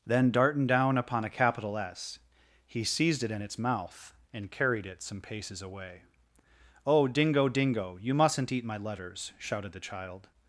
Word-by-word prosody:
Then 125 Hz, +2 st, +4 dB
darting 135 Hz, +3 st, +4 dB
down 130 Hz, +1 st, +4 dB
upon 120 Hz, -2 st, -1 dB
a 110 Hz, -, -4 dB
capital 115 Hz, -4 st, +1 dB
S, 90 Hz, -4 st, -8 dB, 0.5 s
he 115 Hz, -, -6 dB
seized 155 Hz, +3 st, +2 dB
it 115 Hz, -, -3 dB
in 105 Hz, -1 st, -5 dB
its 105 Hz, 0 st, -9 dB
mouth, 120 Hz, 0 st, -4 dB, 0.2 s
and 100 Hz, -4 st, -10 dB
carried 125 Hz, -5 st, 0 dB
it 95 Hz, -2 st, -13 dB
some 100 Hz, -, -9 dB
paces 100 Hz, -1 st, -10 dB
away. 95 Hz, -1 st, -13 dB, 0.8 s
"Oh, 145 Hz, 0 st, +6 dB
Dingo, 145 Hz, +1 st, +4 dB
Dingo! 120 Hz, -9 st, 0 dB
you 125 Hz, +4 st, -1 dB
mustn't 150 Hz, -3 st, +3 dB
eat 125 Hz, -1 st, -2 dB
my 110 Hz, -2 st, -6 dB
letters!" 100 Hz, -4 st, -9 dB
shouted 100 Hz, -1 st, -6 dB
the 95 Hz, -, -13 dB
child. 95 Hz, -1 st, -11 dB
115 Hz, 170 wpm, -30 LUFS, 100-130 Hz, 0.8 s, Oh